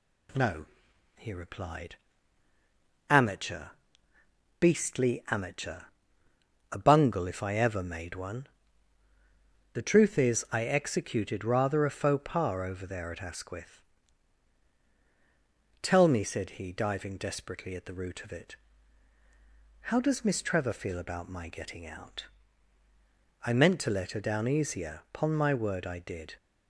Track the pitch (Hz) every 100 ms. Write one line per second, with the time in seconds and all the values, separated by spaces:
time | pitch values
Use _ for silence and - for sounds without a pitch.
0 | _ _ _ 135 123 80 78 _ _ _
1 | _ _ 117 90 85 - 90 80 - -
2 | _ _ _ _ _ _ _ _ _ _
3 | - 147 113 95 - 85 71 - _ _
4 | _ _ _ _ _ _ 175 160 - -
5 | 123 120 - 107 90 - - 82 - _
6 | _ _ _ _ _ _ _ 101 139 151
7 | 139 101 90 - 101 104 117 104 90 82
8 | 85 92 92 117 139 _ _ _ _ _
9 | _ _ _ _ _ _ _ - - 208
10 | 214 - 123 117 - 117 120 143 - 185
11 | - 120 101 107 107 123 135 151 147 -
12 | 147 139 - 170 147 92 92 92 92 95
13 | 85 82 90 - - 85 - - _ _
14 | _ _ _ _ _ _ _ _ _ _
15 | _ _ _ _ _ _ _ _ - 190
16 | 175 117 98 110 92 - 92 90 107 98
17 | 101 95 98 - - 92 92 90 - 92
18 | 90 - - 85 - - _ _ _ _
19 | _ _ _ _ - - - - - 240
20 | 277 254 214 - - 170 127 - 101 87
21 | 85 87 85 90 85 82 80 82 82 78
22 | 92 - - _ _ _ _ _ _ _
23 | _ _ _ _ - 120 160 185 - 98
24 | 90 110 104 107 117 151 143 98 82 78
25 | _ - 156 156 147 135 107 92 90 87
26 | - 85 80 - _ _